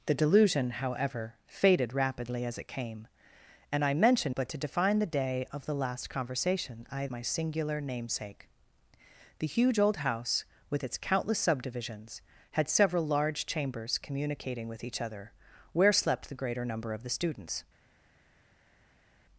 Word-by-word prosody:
The 150 - +3
delusion, 155 - +5
however, 125 -3 -3
faded 180 - +4
rapidly 125 -2 -1
as 120 -1 -4
it - - -9
came; 115 -4 -7 0.6
and 145 0 +2
I 140 - +3
mention 185 - +5
but 130 -1 -2
to 155 - -6
define 175 +9 +2
the 210 - +2
day 130 -5 -1
of 145 -2 -8
the 150 - -2
last 125 -2 -3
conversation 130 -1 -2
I 140 +1 -4
my 120 -1 -6
singular 155 +1 -2
namesake. 120 -6 -5 0.9
The 155 - 0
huge 235 - +3
old 205 -3 +4
house, 120 -4 0 0.2
with 145 0 -1
its 130 - -3
countless 195 +3 +1
subdivisions, 120 -7 -2 0.3
had 155 -1 +1
several 180 -4 +5
large 150 +1 +1
chambers 130 -6 -2
communicating 140 -5 -5
with 115 +1 -9
each 120 - -4
other, 110 -1 -8 0.4
where 195 +4 +7
slept - - +2
the - - -7
greater 125 -2 -3
number 110 -1 -4
of 110 - -9
the 125 - -8
students. 125 - -3
135 Hz, 150 wpm, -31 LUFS, 120-155 Hz, 0.9 s, where